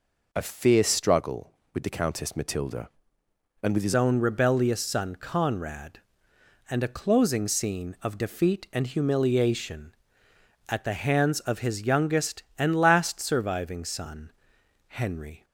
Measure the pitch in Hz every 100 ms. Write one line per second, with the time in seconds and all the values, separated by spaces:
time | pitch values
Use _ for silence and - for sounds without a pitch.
0 | _ _ _ - - - 123 117 104 -
1 | - 85 76 60 - _ _ - - -
2 | 82 82 73 - 73 76 69 60 58 _
3 | _ _ _ _ _ _ 104 104 101 123
4 | 127 123 120 107 127 131 120 113 - 113
5 | 95 90 - 170 160 101 78 76 71 -
6 | _ _ _ _ _ _ - 127 123 -
7 | 196 233 220 120 104 - 107 95 90 92
8 | 113 104 113 - 175 196 - 127 127 156
9 | 139 139 131 123 120 117 - 78 76 _
10 | _ _ _ _ _ _ - 110 - 98
11 | 117 143 147 151 - 113 123 101 107 139
12 | 156 156 151 - _ - 151 160 165 170
13 | 170 - - 139 101 90 87 87 82 -
14 | 80 76 78 _ _ _ _ _ _ -
15 | 113 82 76 80 _